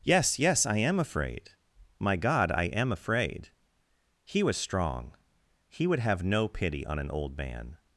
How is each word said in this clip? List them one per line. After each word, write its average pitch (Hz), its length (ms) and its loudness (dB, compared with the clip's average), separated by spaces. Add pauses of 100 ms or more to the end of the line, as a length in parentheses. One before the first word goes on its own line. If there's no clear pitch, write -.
"Yes, 170 360 4
yes, 151 260 4
I 107 120 2
am 151 220 2
afraid! 71 520 -4 (480)
My 98 160 2
God, 107 360 2
I 87 140 2
am 117 260 0
afraid! - 600 -4 (760)
He - 180 0
was 190 140 2
strong. 65 600 -4 (520)
He - 180 -4
would 175 120 2
have 107 240 0
no 104 260 2
pity 73 380 -4
on 76 140 -4
an 71 120 -4
old 71 260 -4
man. 62 420 -10 (180)